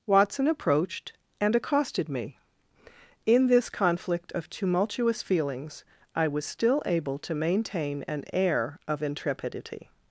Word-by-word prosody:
Watson 200 Hz, +7 st, +5 dB
approached 175 Hz, -, 0 dB, 0.3 s
and 210 Hz, +2 st, +3 dB
accosted 285 Hz, +4 st, +1 dB
me. -, -, -6 dB, 0.9 s
In 250 Hz, +3 st, +6 dB
this 245 Hz, -1 st, +5 dB
conflict 175 Hz, -2 st, 0 dB
of 165 Hz, -2 st, -5 dB
tumultuous 205 Hz, +5 st, 0 dB
feelings 150 Hz, -4 st, -2 dB, 0.3 s
I 160 Hz, -1 st, +3 dB
was 150 Hz, 0 st, -2 dB
still 255 Hz, +6 st, +2 dB
able 145 Hz, -5 st, -1 dB
to 165 Hz, -, -5 dB
maintain 160 Hz, -4 st, -1 dB
an 150 Hz, -2 st, -5 dB
air 170 Hz, -6 st, +1 dB
of 150 Hz, -1 st, -2 dB
intrepidity. 145 Hz, 0 st, -5 dB
175 Hz, 125 wpm, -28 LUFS, 150-220 Hz, 0.9 s, In